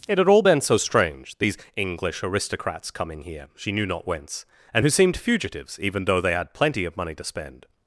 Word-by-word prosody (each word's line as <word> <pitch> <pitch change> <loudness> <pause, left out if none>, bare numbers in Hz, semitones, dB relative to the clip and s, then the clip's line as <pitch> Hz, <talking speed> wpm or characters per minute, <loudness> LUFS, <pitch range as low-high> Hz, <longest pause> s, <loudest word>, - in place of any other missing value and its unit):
It 205 -3 +1
had 190 - +4
all 205 +3 +8
been 180 -8 +6
so - - +3
strange: 65 -1 0
these - - 0 0.2
English 90 -4 -4
aristocrats - - -4
coming 80 -4 -8
here, 75 -3 -13
she 105 - -5
knew 105 0 -1
not 90 -2 -6
whence, - - -6 0.3
and - - +4
who 150 - +4
seemed 180 +4 +5
fugitives 235 -5 -3
even 100 -1 -3
though 90 -2 +3
they 85 - +2
had 90 0 -4
plenty 145 -10 +1
of 85 - -10
money 85 -4 -5
to - - -13
spend. 65 -4 -10
95 Hz, 215 wpm, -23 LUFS, -, 0.3 s, all